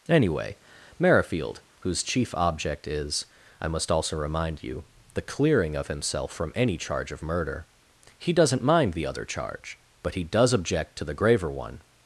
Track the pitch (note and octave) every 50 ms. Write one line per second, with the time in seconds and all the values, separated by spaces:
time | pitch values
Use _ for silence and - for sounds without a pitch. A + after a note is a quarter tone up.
0 | _ - E3 D#3+ A#2 F2+ D#2 B1 A1 G#1+ - _ _ - - - - - - -
1 | E3 F#3 D#3 G2+ F2+ - - E2 C2+ A1 G1+ - - _ _ _ - F#2 F2 -
2 | - - - B2+ A#2 - - E2 F2 F2 D#2+ D2+ - D#2+ D2 - - D2+ D2+ D2+
3 | D2 D2 C#2+ - - _ _ - - - - _ - E2 D#2+ D#2 - - E2+ D#2+
4 | D#2 - - D#2 D2 D2+ D#2 D#2+ E2 E2 D#2 D2 - B1 - - - _ _ -
5 | _ _ - - - - - - C#3 D#3 D#3 A#2 F2 D#2 D2+ C#2+ C#2+ - D#2+ D2
6 | - - - D2 B1+ - - - E2+ D#2 - - B2 A#2+ F2 D#2 - - D2+ C2
7 | C#2 - D2+ - D#2+ D#2 E2 F2+ D#2+ C#2+ C2+ - E2 _ _ _ _ _ _ _
8 | _ - _ _ - F3 E3+ F3+ E3 C3+ C3 B2 A2+ C3 - E3+ C#3+ G2 D#2+ E2+
9 | D2 C2 C#2+ C2+ - - - - B1+ - - - - - - _ _ _ _ _
10 | - F2 - F#2+ F2 D#2+ - G#2+ B2 A#2+ B2+ G#2 E2+ - F#2+ E2 D#2 - _ -
11 | E2+ D2+ D2+ - G2+ A2 A#2+ A2+ F2+ D2 C#2 C2+ A#1+ A1+ C#2 D#2 - _ _ _
12 | _